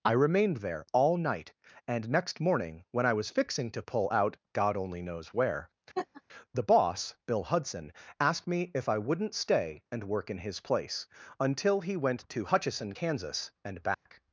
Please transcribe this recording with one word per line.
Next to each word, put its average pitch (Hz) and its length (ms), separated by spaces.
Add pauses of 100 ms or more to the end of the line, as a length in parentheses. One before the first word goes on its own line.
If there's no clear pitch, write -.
I 113 100
remained 160 440
there 87 260 (100)
all 143 240
night 127 360 (340)
and 117 220
next 170 300
morning 101 500
when 120 160
I 123 80
was 107 160
fixing 151 400
to - 140
pull 107 260
out 107 280 (160)
God 101 240
only 90 240
knows 85 320
where, 104 340 (880)
the - 80
boss, 104 540 (100)
Bill 110 160
Hudson, 98 500 (280)
asked 156 260
me 175 280
if 131 120
I 107 120
wouldn't 165 340
stay 87 580
and 117 120
work 98 260
in 101 80
his 95 240
place - 460 (340)
until 190 400
he 185 160
went 131 320
to 107 160
Hutchison, 135 480
Kansas 110 640 (120)
and 98 200
back? - 380 (100)